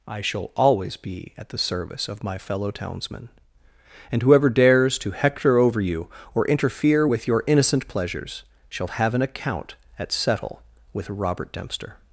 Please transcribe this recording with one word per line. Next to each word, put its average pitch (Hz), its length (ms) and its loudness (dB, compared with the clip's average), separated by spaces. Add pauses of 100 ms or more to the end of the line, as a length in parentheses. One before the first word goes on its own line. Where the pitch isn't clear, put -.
'I 107 140 -10
shall - 340 -6
always 117 420 2
be 90 400 -10
at - 120 -14
the - 80 -10
service - 520 -4
of 104 140 -10
my 95 140 -4
fellow 101 340 -4
townsmen, 92 580 -10 (840)
and 120 100 0
whoever 139 280 8
dares 131 500 6
to 101 120 -6
hector 139 460 2
over 120 220 4
you, 87 300 -2 (240)
or 117 140 0
interfere 151 600 2
with 120 220 0
your 113 200 2
innocent 143 400 2
pleasures, - 560 -6 (260)
shall - 180 -6
have 113 260 0
an 123 80 0
account 131 540 -4 (240)
at - 120 -6
settle - 520 -2 (300)
with 98 180 -6
Robert 95 420 -4
Dempster. - 460 -10 (140)